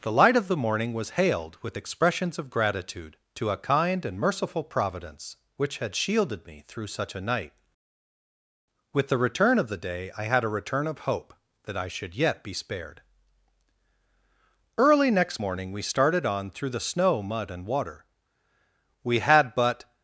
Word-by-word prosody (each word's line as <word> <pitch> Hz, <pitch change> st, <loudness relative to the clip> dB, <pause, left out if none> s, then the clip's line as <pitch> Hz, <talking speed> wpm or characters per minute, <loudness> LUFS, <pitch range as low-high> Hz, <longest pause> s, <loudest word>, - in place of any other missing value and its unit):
The 110 Hz, -, -4 dB
light 230 Hz, -, +8 dB
of 235 Hz, -6 st, +3 dB
the 185 Hz, -2 st, 0 dB
morning 115 Hz, -1 st, -1 dB
was 115 Hz, +10 st, -2 dB
hailed 85 Hz, -, +1 dB
with -, -, -8 dB
expressions 175 Hz, 0 st, 0 dB
of 140 Hz, -7 st, -8 dB
gratitude 95 Hz, -7 st, -2 dB, 0.2 s
to -, -, -3 dB
a -, -, -1 dB
kind 170 Hz, +6 st, +1 dB
and 95 Hz, +1 st, -7 dB
merciful 190 Hz, -4 st, -1 dB
Providence 90 Hz, -, -5 dB, 0.2 s
which 140 Hz, +1 st, -2 dB
had -, -, -6 dB
shielded 210 Hz, 0 st, 0 dB
me 75 Hz, -3 st, -18 dB
through 110 Hz, -2 st, -9 dB
such 100 Hz, -, -6 dB
a -, -, -6 dB
night. 115 Hz, +1 st, -3 dB, 1.4 s
With 140 Hz, -1 st, +1 dB
the 135 Hz, -, +2 dB
return 125 Hz, -, +4 dB
of -, -, +1 dB
the 105 Hz, -2 st, -6 dB
day 90 Hz, +1 st, -7 dB
I 105 Hz, -, -5 dB
had 125 Hz, +1 st, +3 dB
a 105 Hz, -1 st, -1 dB
return 135 Hz, +7 st, -2 dB
of 155 Hz, -3 st, -5 dB
hope -, -, -4 dB, 0.3 s
that -, -, -9 dB
I -, -, -4 dB
should -, -, -8 dB
yet -, -, 0 dB
be -, -, -10 dB
spared. -, -, -8 dB, 1.8 s
Early 285 Hz, +1 st, +7 dB
next 180 Hz, -, +2 dB
morning 95 Hz, -2 st, -5 dB
we 100 Hz, +1 st, -7 dB
started 150 Hz, -, +2 dB
on 100 Hz, -1 st, -2 dB
through 135 Hz, +9 st, -6 dB
the 120 Hz, -, -4 dB
snow, 180 Hz, -, +2 dB
mud 110 Hz, +1 st, -5 dB
and 90 Hz, -1 st, -10 dB
water. 135 Hz, +6 st, -4 dB, 1.0 s
We 120 Hz, -1 st, +2 dB
had 150 Hz, -5 st, +6 dB
but 120 Hz, -1 st, +1 dB
125 Hz, 175 wpm, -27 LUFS, 100-170 Hz, 1.8 s, light